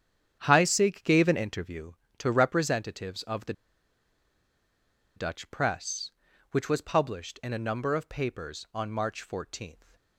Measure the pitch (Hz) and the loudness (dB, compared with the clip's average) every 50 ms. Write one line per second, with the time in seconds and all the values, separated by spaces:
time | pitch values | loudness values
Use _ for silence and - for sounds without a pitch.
0 | _ _ _ _ _ _ _ _ - - 143 156 180 175 - - 202 202 - - | _ _ _ _ _ _ _ _ 4 6 6 6 6 4 4 4 4 2 2 -2
1 | _ - 156 160 165 175 165 113 110 104 - - 85 87 85 80 78 85 85 _ | _ 6 6 8 8 6 4 2 0 -2 -4 -6 -6 -6 -8 -10 -10 -10 -16 _
2 | _ _ _ _ - 131 113 127 127 127 - 170 156 143 131 113 107 110 - - | _ _ _ _ -2 2 6 6 4 6 4 0 2 2 0 -2 -2 -8 -10 -8
3 | 98 95 92 - - - 110 107 - - 107 _ _ _ _ _ _ _ _ _ | -10 -8 -8 -10 -6 -6 -6 -6 -4 -8 -10 _ _ _ _ _ _ _ _ _
4 | _ _ _ _ _ _ _ _ _ _ _ _ _ _ _ _ _ _ _ _ | _ _ _ _ _ _ _ _ _ _ _ _ _ _ _ _ _ _ _ _
5 | _ _ _ - - 82 82 - - _ - - 143 117 90 - - - - - | _ _ _ -6 -6 -6 -6 -8 -16 _ -4 0 0 0 0 -2 -8 -10 -8 -8
6 | - - _ _ _ _ _ _ _ _ - 135 - - 151 147 - - - 165 | -10 -12 _ _ _ _ _ _ _ _ -2 -2 0 0 -2 -2 -2 2 2 2
7 | 151 131 104 87 85 - - - - 123 120 110 113 110 110 120 127 139 147 156 | 2 2 -6 -10 -10 -14 -14 -10 -8 -6 -6 -4 -2 -4 -4 -2 -2 -2 -2 -2
8 | 156 _ - 147 139 123 - - 82 73 76 - - _ - 110 110 107 107 110 | -4 _ -6 -4 -4 -4 -4 -8 -12 -10 -12 -14 -16 _ -6 -6 -6 -4 -2 -2
9 | 110 110 - - - _ - 92 85 _ - - 98 85 - _ _ _ _ _ | -4 -4 -4 -8 -12 _ -8 -8 -8 _ -12 -12 -12 -14 -16 _ _ _ _ _
10 | _ _ _ | _ _ _